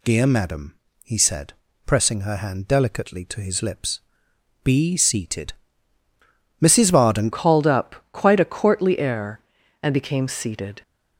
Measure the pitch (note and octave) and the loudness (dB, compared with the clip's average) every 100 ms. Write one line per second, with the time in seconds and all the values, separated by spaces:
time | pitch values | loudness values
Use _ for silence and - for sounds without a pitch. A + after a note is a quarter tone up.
0 | A#2+ A2+ C3+ B2 F2+ D2+ D2 _ _ _ | 0 2 2 0 -2 -8 -12 _ _ _
1 | - A2 - D2+ - _ _ _ - C3+ | -8 -2 -2 -2 -12 _ _ _ -2 0
2 | - G#2+ G2+ G2+ G2+ F#2+ F#2+ C#3 B2 - | 0 -4 -6 -6 -8 -8 -2 0 0 -4
3 | - F#2 F2+ - F#2+ F#2 A2 - - - | -10 -12 -10 -10 -6 -4 -6 -6 -10 -10
4 | _ _ _ _ _ _ C3+ C3 E3 F3+ | _ _ _ _ _ _ 0 0 0 0
5 | - G#2+ E2+ - D2+ - _ _ _ _ | 0 -2 -6 -10 -10 -14 _ _ _ _
6 | _ _ _ _ _ _ E3 - G3+ E3 | _ _ _ _ _ _ 4 4 6 6
7 | A#2 G#2+ G#2+ - E3+ D#3 D3+ B2+ - - | 6 2 -2 0 2 4 4 0 -2 -16
8 | _ - G3+ G3+ E3 - G#3+ G#3 F#3 - | _ 0 4 4 2 0 0 2 0 0
9 | C#3 A2+ G#2 A2 _ _ _ _ D3 C#3 | -2 -4 -6 -10 _ _ _ _ -2 -2
10 | - C3+ C3 - A#2 G#2+ G2 G2+ _ _ | -2 -4 -4 -6 -8 -8 -10 -12 _ _
11 | _ | _